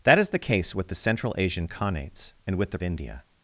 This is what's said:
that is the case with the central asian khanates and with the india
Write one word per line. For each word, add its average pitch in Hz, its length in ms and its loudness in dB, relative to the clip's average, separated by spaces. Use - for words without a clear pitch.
that 143 140 8
is 202 140 2
the - 80 -2
case 98 340 0
with 95 140 -2
the - 80 -6
central 113 420 0
asian 90 300 0
khanates - 680 -6
and 95 80 0
with 98 160 -2
the 87 80 -6
india 76 440 -6